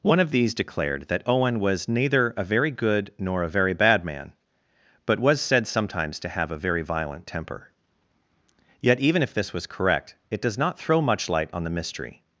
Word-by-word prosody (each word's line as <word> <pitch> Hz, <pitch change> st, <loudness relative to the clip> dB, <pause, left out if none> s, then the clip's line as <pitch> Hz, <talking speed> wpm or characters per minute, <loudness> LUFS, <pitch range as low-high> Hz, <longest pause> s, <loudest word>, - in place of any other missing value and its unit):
One 170 Hz, -, +5 dB
of 180 Hz, -4 st, +3 dB
these 120 Hz, -3 st, +2 dB
declared 70 Hz, 0 st, -3 dB
that 85 Hz, +2 st, -1 dB
Owen 125 Hz, -2 st, +2 dB
was 95 Hz, -3 st, -1 dB
'neither 125 Hz, 0 st, +2 dB
a 105 Hz, -, -2 dB
very 115 Hz, -, +2 dB
good 105 Hz, -5 st, -1 dB
nor 95 Hz, -2 st, -2 dB
a 85 Hz, -, -3 dB
very 95 Hz, +2 st, +2 dB
bad 85 Hz, -, +5 dB
man, -, -, -9 dB, 0.7 s
but -, -, +2 dB
was 140 Hz, +4 st, +4 dB
said 130 Hz, -6 st, +3 dB
sometimes 85 Hz, -9 st, -3 dB
to -, -, -7 dB
have 80 Hz, -1 st, -3 dB
a 80 Hz, -, -5 dB
very 85 Hz, +1 st, -1 dB
violent 80 Hz, -3 st, -5 dB
temper.' -, -, -10 dB, 1.1 s
Yet, 125 Hz, 0 st, +4 dB
even 160 Hz, +6 st, +3 dB
if 135 Hz, -, -1 dB
this -, -, -3 dB
was -, -, -6 dB
correct, -, -, -1 dB, 0.2 s
it -, -, -4 dB
does -, -, -2 dB
not -, -, -1 dB
throw 160 Hz, 0 st, +2 dB
much 115 Hz, -8 st, 0 dB
light 80 Hz, 0 st, 0 dB
on 85 Hz, -, -5 dB
the 85 Hz, -, -5 dB
mystery. 85 Hz, 0 st, -7 dB
105 Hz, 200 wpm, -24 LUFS, 85-125 Hz, 1.1 s, One